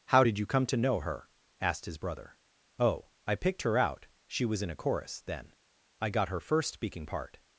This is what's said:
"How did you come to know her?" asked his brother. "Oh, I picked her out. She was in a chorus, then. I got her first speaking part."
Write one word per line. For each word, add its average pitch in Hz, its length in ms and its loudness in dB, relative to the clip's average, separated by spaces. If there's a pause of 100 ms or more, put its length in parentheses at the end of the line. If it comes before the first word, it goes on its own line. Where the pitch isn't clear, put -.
"How 131 160 8
did 110 180 4
you 104 80 -2
come 131 200 2
to 127 100 0
know 113 240 2
her?" 76 280 -6 (300)
asked 90 260 -2
his 80 120 -8
brother. 80 420 -8 (420)
"Oh, 113 300 2 (180)
I 107 80 0
picked - 280 -2
her 113 160 2
out. 85 280 0 (200)
She - 180 -2
was 107 160 0
in 92 100 -4
a 80 40 -6
chorus, - 480 -4
then. 78 320 -8 (440)
I 110 120 -2
got 98 180 0
her 90 120 -4
first - 340 -2
speaking 85 320 -8
part." 71 340 -8 (200)